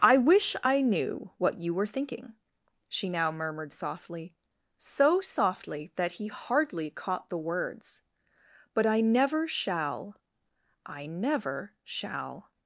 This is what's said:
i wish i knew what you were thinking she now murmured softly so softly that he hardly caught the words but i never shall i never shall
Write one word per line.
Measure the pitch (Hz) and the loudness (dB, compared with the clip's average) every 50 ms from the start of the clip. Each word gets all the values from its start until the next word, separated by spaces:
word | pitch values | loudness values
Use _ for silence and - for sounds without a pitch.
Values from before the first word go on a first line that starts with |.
| - | 8
i | 214 254 | 8 6
wish | 269 240 285 359 415 - - - - - | 6 8 6 6 6 4 2 -4 0 2
i | 262 269 277 | 2 2 4
knew | 269 247 202 165 131 - - - - 185 _ | 4 4 4 2 2 0 -2 -6 -8 -12 _
what | _ 180 165 - - | _ 0 0 0 0
you | 170 170 170 | -4 -2 -2
were | 180 | -2
thinking | 208 208 - 262 285 277 - - - - - _ _ _ _ _ _ _ _ _ _ | -2 -2 -2 -6 -4 -4 -6 -10 -10 -16 -20 _ _ _ _ _ _ _ _ _ _
she | _ - - - 185 | _ -6 -6 -4 -4
now | 180 170 165 160 | -2 0 0 -2
murmured | 160 160 160 160 156 156 156 147 - | -2 -2 -4 -4 -4 -6 -6 -6 -6
softly | - 180 151 151 156 - - 170 170 165 180 _ _ _ _ _ _ _ _ _ | -4 -4 -6 -6 -8 -10 -12 -10 -10 -10 -12 _ _ _ _ _ _ _ _ _
so | _ - - - - 277 302 349 381 | _ -6 -4 2 4 6 6 6 4
softly | 381 - - - 220 185 180 - - - 156 147 151 185 _ | 2 0 2 2 2 2 2 -2 -10 -8 -8 -8 -8 -8 _
that | - 180 175 - - | -2 -2 -2 -2 -6
he | 208 | -8
hardly | 208 - - - - 240 285 311 285 - 170 156 151 | -8 -8 -10 -4 0 2 2 2 2 -2 -4 -4 -4
caught | _ - - 185 185 175 - _ | _ -8 -4 -4 -4 -4 -4 _
the | 180 | -6
words | 165 156 165 170 180 160 120 - - - - - - _ _ _ _ _ _ _ _ _ _ _ - _ _ _ | -4 -2 -2 -2 -2 -2 -4 -6 -8 -12 -12 -12 -14 _ _ _ _ _ _ _ _ _ _ _ -20 _ _ _
but | 226 220 | 2 2
i | 220 220 226 | 4 4 4
never | 226 220 226 247 269 277 302 311 320 | 4 4 6 4 4 2 2 -2 -2
shall | 311 - - - 202 180 165 151 143 127 117 - 202 202 _ _ _ _ _ _ _ _ _ _ _ _ _ _ | -2 -4 -4 -2 -2 -2 -2 -2 -2 -4 -6 -10 -14 -16 _ _ _ _ _ _ _ _ _ _ _ _ _ _
i | - 151 143 147 | -12 -12 -10 -10
never | 151 165 175 208 277 311 254 - 135 139 139 196 202 _ _ _ | -8 -6 -2 0 0 0 0 -2 -4 -6 -6 -10 -12 _ _ _
shall | - - - - 185 - 139 131 131 127 160 - _ _ _ _ | -10 -8 -8 -6 -6 -6 -6 -6 -8 -10 -14 -16 _ _ _ _